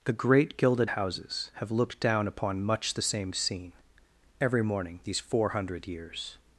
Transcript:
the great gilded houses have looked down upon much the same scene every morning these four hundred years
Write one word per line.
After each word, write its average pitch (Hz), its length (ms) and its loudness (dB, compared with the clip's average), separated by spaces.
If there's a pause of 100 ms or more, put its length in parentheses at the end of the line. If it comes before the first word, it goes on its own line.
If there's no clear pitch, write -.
the 123 80 0
great 135 440 4
gilded 123 360 2
houses - 680 -6
have 107 160 -8
looked 117 300 -2
down 110 260 2
upon 98 380 -2
much 107 300 0
the 110 60 -2
same 98 320 -4
scene 90 380 -4 (680)
every 123 220 4
morning 92 420 -2
these 98 160 -2
four 110 300 2
hundred 92 360 -4
years 82 500 -10 (220)